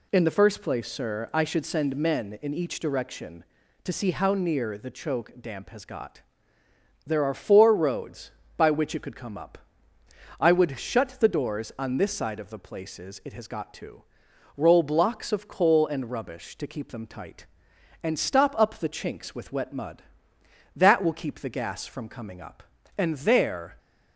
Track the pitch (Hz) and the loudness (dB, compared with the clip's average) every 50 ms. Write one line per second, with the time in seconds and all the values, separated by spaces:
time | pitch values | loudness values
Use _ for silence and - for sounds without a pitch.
0 | _ _ - 185 170 160 151 - 208 208 202 - - 165 135 120 113 - - - | _ _ 2 4 4 4 4 6 4 4 4 0 -4 -2 -2 -2 -2 -6 -8 -6
1 | 127 113 107 107 113 - - 160 160 151 - 165 143 - - 160 147 139 131 139 | -4 -4 -4 -4 -6 -2 0 -2 0 0 -2 -4 -2 -2 -2 0 0 0 -2 0
2 | 151 165 156 131 107 101 104 - - 143 147 165 175 170 - - - 151 135 131 | 0 0 0 0 -4 -6 -10 -8 -6 -6 -4 -4 -4 -6 -6 -6 -4 -2 -2 -2
3 | 123 - - - 117 85 85 85 - _ _ _ _ _ _ _ _ - 175 - | -4 -4 -10 -12 -12 -12 -14 -16 -20 _ _ _ _ _ _ _ _ -8 -6 -2
4 | 208 190 147 123 196 196 202 196 180 170 156 135 120 110 104 104 113 127 - - | -2 -2 0 0 0 0 2 2 0 0 0 0 -2 -2 -6 -8 -10 -12 -12 -8
5 | - 165 135 120 113 - - 127 117 117 104 98 98 - - 110 - - 104 85 | -4 -2 -2 -2 -4 -8 -18 -14 -12 -10 -10 -10 -12 -14 -16 -16 -14 -12 -12 -12
6 | - 71 _ - _ _ _ _ _ _ _ _ _ _ _ _ _ _ _ _ | -12 -12 _ -20 _ _ _ _ _ _ _ _ _ _ _ _ _ _ _ _
7 | _ 143 160 151 143 135 131 - - - 202 208 220 226 220 185 160 139 120 101 | _ -2 0 0 0 0 -2 -6 4 8 8 8 10 8 6 4 2 0 0 -2
8 | 98 104 98 - - - _ _ _ _ _ - 165 156 156 147 156 151 - 147 | -6 -10 -14 -18 -20 -20 _ _ _ _ _ 4 4 4 4 2 0 -2 -2 -8
9 | - 143 113 - 123 117 104 87 78 - - - _ _ _ _ _ _ _ _ | -8 -8 -12 -10 -12 -10 -10 -10 -12 -14 -16 -20 _ _ _ _ _ _ _ _
10 | _ _ - - - - - - 139 170 180 175 180 151 135 - - - - 240 | _ _ -20 -20 -20 -20 -6 2 4 4 6 6 4 2 0 -10 -10 0 0 0
11 | 269 247 - - 233 220 - 156 131 110 104 107 113 - - - 135 131 127 139 | 0 0 0 2 2 2 4 2 0 0 -2 -4 -6 -8 -8 -6 -4 -2 0 0
12 | 190 202 - - 139 113 107 101 101 92 110 101 - - 113 98 92 - - - | 0 -2 -2 -4 -4 -4 -4 -8 -10 -12 -12 -14 -12 -12 -12 -12 -12 -12 -12 -14
13 | 92 95 98 - _ 147 98 123 113 - - 107 104 _ - - - 71 58 - | -14 -14 -14 -14 _ -12 -12 -12 -12 -10 -8 -10 -10 _ -12 -16 -16 -16 -16 -18
14 | _ _ _ _ _ _ _ _ _ _ _ - 147 165 175 175 156 139 151 156 | _ _ _ _ _ _ _ _ _ _ _ 4 6 8 8 8 6 4 2 4
15 | 175 220 226 - - - 214 185 - - - - 185 165 160 156 156 - 147 135 | 4 2 0 -4 -4 -4 -4 -6 -6 -14 -2 2 4 6 6 6 4 2 0 -4
16 | 127 113 123 113 104 92 85 85 - - - - 156 - - 147 139 - - 113 | -4 -4 -6 -6 -6 -8 -12 -12 -14 -18 -10 -10 -10 -8 -6 -10 -10 -8 -10 -12
17 | 113 107 - 107 92 87 - - - _ _ _ _ _ _ _ _ _ - _ | -10 -10 -12 -12 -12 -12 -14 -20 -20 _ _ _ _ _ _ _ _ _ -16 _
18 | - 160 160 151 - - - 262 285 277 - 220 220 - - - - 147 - - | -4 -4 -2 -2 -4 2 4 4 4 4 4 2 2 2 2 -6 -6 -6 -4 -4
19 | - 170 104 85 - - - 123 110 - 135 135 127 - 143 131 110 82 80 - | -6 -6 -6 -6 -12 -12 -10 -10 -10 -4 -4 -4 -4 -4 -6 -8 -8 -8 -10 -14
20 | _ - _ _ _ _ _ _ _ _ _ _ _ _ _ 139 180 190 - - | _ -20 _ _ _ _ _ _ _ _ _ _ _ _ _ 6 6 6 6 6
21 | - 165 156 - - 151 - - - 131 - 131 120 104 95 - - - - 139 | 2 -2 -2 -2 -8 -8 -8 -6 -10 -6 -4 -4 -4 -4 -6 -8 -12 -12 -12 -12
22 | 113 110 - 127 113 101 92 90 82 - - - - _ _ _ _ _ _ - | -12 -10 -10 -10 -10 -10 -12 -12 -14 -16 -16 -20 -20 _ _ _ _ _ _ -2
23 | 185 165 156 127 139 190 247 233 156 110 92 87 85 87 - - _ _ _ _ | -2 -2 -2 -2 2 4 4 4 4 0 -2 -6 -10 -12 -16 -20 _ _ _ _
24 | _ _ _ | _ _ _